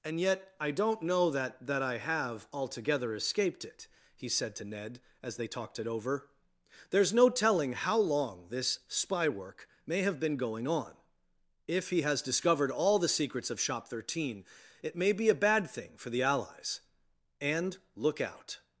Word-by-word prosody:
"And 160 +1 -4
yet 190 +1 0
I 150 -1 -1
don't 220 +5 0
know 180 +1 +3
that 130 -3 -4
that 140 0 0
I 125 -3 -2
have 125 -9 -3
altogether 130 -2 -2
escaped 180 - 0
it," - - -14 0.3
he - - -9
said - - +1
to - - -8
Ned, 105 +3 -10 0.2
as 120 -3 -7
they 120 -2 -4
talked 115 -1 -8
it - - -5
over. 120 +5 -4 0.6
"There's 195 +1 +5
no 245 +2 +9
telling 215 - +3
how 220 - +1
long 140 - 0
this 130 +2 +1
spy 175 -5 +1
work 100 -9 -10 0.2
may 175 +4 0
have 195 0 0
been 155 -2 0
going 120 -1 -3
on. 160 -3 -2 0.7
If 185 +2 -1
he 175 -2 +3
has 145 -3 +1
discovered 140 +2 +3
all 205 +8 +4
the 175 - +1
secrets 150 -4 +1
of - - -3
Shop - - -1
Thirteen 120 - -4 0.4
it 155 - -6
may 185 +3 +4
be 220 +2 +2
a 205 - +5
bad 215 -4 +5
thing - - -11
for 125 - -9
the 120 +2 0
Allies 140 +1 -1 0.6
and" 165 +6 -1 0.2
"Look 155 0 0
out!" - - -6
150 Hz, 180 wpm, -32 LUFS, 125-180 Hz, 0.7 s, no